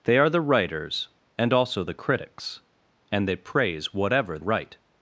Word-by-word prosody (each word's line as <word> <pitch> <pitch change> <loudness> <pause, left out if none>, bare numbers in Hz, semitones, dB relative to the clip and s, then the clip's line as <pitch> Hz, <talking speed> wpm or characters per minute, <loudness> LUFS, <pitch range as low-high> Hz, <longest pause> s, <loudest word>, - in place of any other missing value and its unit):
They 120 +2 +5
are 145 +3 +7
the 170 +1 +2
writers 95 - 0 0.3
and 120 +3 +2
also 125 0 +2
the - - -7
critics. - - -4 0.5
And 100 -1 +1
they 95 - +1
praise 80 -3 -1
whatever 100 - +1
write. 105 +8 -3
110 Hz, 155 wpm, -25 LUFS, 95-130 Hz, 0.5 s, are